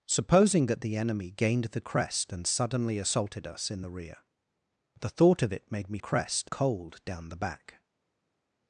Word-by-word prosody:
Supposing 185 Hz, -4 st, +5 dB
that 115 Hz, -2 st, -2 dB
the 110 Hz, -1 st, -4 dB
enemy 105 Hz, -5 st, -3 dB
gained 115 Hz, +4 st, +1 dB
the 115 Hz, -, -6 dB
crest -, -, -2 dB
and 85 Hz, -2 st, -9 dB
suddenly 120 Hz, +2 st, 0 dB
assaulted 100 Hz, +1 st, -2 dB
us -, -, -5 dB
in 95 Hz, -3 st, -8 dB
the 90 Hz, -1 st, -11 dB
rear! 85 Hz, -3 st, -13 dB, 0.8 s
The -, -, -4 dB
thought 170 Hz, -2 st, +6 dB
of 110 Hz, -5 st, 0 dB
it -, -, -10 dB
made 100 Hz, -3 st, -6 dB
me 105 Hz, -1 st, -7 dB
crest -, -, -2 dB
cold 100 Hz, -, -3 dB
down 85 Hz, -4 st, -10 dB
the 85 Hz, -, -13 dB
back. -, -, -9 dB
105 Hz, 175 wpm, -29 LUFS, 95-120 Hz, 0.8 s, thought